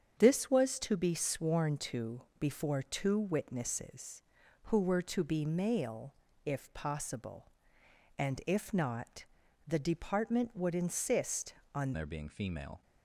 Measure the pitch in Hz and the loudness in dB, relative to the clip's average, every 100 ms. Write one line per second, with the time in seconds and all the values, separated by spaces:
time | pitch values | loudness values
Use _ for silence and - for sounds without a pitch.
0 | _ _ 226 - - 262 262 - - 196 | _ _ 8 8 2 4 4 0 -2 0
1 | 175 165 - - 160 165 160 143 - 123 | 2 0 -2 -2 2 2 2 0 -4 -4
2 | 113 123 - _ 147 - 151 139 - - | -4 -8 -14 _ -4 -2 -2 -2 -4 -2
3 | 196 208 208 151 - 127 117 - - - | 2 2 2 -2 -2 -6 -4 -6 -8 -14
4 | - - _ _ - _ - 220 185 180 | -16 -16 _ _ -20 _ 0 2 4 0
5 | - - 151 160 151 165 208 233 123 110 | 0 -2 0 0 0 0 0 0 -2 -6
6 | 131 _ _ _ - 135 - - 147 147 | -12 _ _ _ -4 -4 -6 -6 -4 -4
7 | - 120 101 95 - _ _ _ - - | -6 -8 -10 -14 -20 _ _ _ -20 -20
8 | _ - 139 131 - 202 - 190 139 117 | _ -4 -2 -2 0 0 2 0 2 -2
9 | - - - - _ _ - 160 156 160 | -8 -16 -20 -20 _ _ -4 0 0 -2
10 | - 202 226 233 240 - 180 175 175 - | 0 0 2 0 0 -2 -2 0 0 -2
11 | - 226 - - - - _ 143 135 98 | 2 0 2 -4 -6 -14 _ -4 -2 -2
12 | 76 78 76 - 98 82 67 - _ _ | -4 -6 -8 -4 -4 -4 -8 -14 _ _